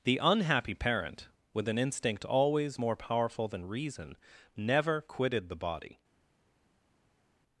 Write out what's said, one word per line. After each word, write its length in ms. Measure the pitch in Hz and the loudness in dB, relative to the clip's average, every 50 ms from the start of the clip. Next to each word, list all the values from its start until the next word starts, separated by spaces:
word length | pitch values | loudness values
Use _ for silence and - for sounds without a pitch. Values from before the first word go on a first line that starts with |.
| _ | _
The 160 | 123 127 - | 2 2 4
unhappy 540 | 131 160 202 226 185 156 151 123 - - 95 | 6 4 4 4 4 4 2 2 2 -2 -8
parent, 560 | - - 120 120 104 85 73 - - - - _ _ _ _ _ | -2 0 0 2 0 -2 -4 -8 -12 -18 -20 _ _ _ _ _
with 140 | 110 104 | -2 -2
an 100 | 113 110 | 0 0
instinct 480 | 117 127 139 - - - 120 107 104 - | 0 0 0 -2 -2 -2 -2 -2 -2 -4
always 560 | - 123 131 139 147 151 151 147 147 135 - | 0 2 2 4 4 2 0 -2 -2 -4 -2
more 160 | 120 117 110 | 0 0 0
powerful 540 | - - - 117 117 117 113 - - 113 104 | -2 -2 -2 0 2 2 0 0 -4 -4 -4
than 180 | 98 92 87 | -4 -8 -8
reason, 500 | 90 104 127 151 147 127 - 82 69 - _ _ - - - - _ _ | -6 -6 -6 -6 -6 -8 -10 -12 -14 -14 _ _ -20 -20 -20 -20 _ _
never 440 | - 104 113 131 151 147 165 156 151 | -4 0 4 4 4 4 2 0 -2
quitted 480 | - - - - 127 131 123 110 92 85 | -4 -8 -2 0 0 0 0 -2 -2 -4
the 80 | 87 | -8
body. 420 | 82 90 85 82 76 - - - _ _ _ _ _ _ _ _ _ _ _ _ _ _ _ _ _ _ _ _ _ _ _ _ _ _ _ _ _ _ _ _ _ | -4 -4 -4 -4 -6 -10 -16 -18 _ _ _ _ _ _ _ _ _ _ _ _ _ _ _ _ _ _ _ _ _ _ _ _ _ _ _ _ _ _ _ _ _